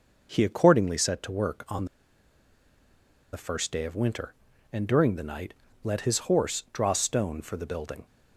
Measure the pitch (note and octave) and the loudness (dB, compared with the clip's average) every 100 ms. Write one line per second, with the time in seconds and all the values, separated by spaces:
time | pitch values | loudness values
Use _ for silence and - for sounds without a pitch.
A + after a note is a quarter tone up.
0 | _ _ _ - G#2 - E3+ C#3+ F#2 E2+ | _ _ _ 0 0 6 8 8 4 0
1 | - F2 - F#2+ G2 - - G2+ F#2+ _ | -2 -2 -6 -4 -4 -4 -8 -6 -6 _
2 | _ _ _ _ _ _ _ _ _ _ | _ _ _ _ _ _ _ _ _ _
3 | _ _ _ - - E2 - E2 D#2+ F#2 | _ _ _ -12 -6 -4 -4 -4 -4 0
4 | A#2 - - _ _ _ _ A2 G#2 C3 | -2 -2 -12 _ _ _ _ -4 2 4
5 | D3+ F2 D2+ D2 F2+ - _ _ A2 G#2 | 4 0 -6 -8 -10 -14 _ _ -4 -2
6 | B2 A2+ - F3+ - - - - G#2 F#2+ | 0 -2 2 2 2 -6 -10 -2 0 0
7 | - B2 F#2+ D#2 - F2 E2 E2+ D2+ C#2+ | 0 0 -2 -6 -10 -10 -8 -8 -8 -12
8 | - _ _ | -14 _ _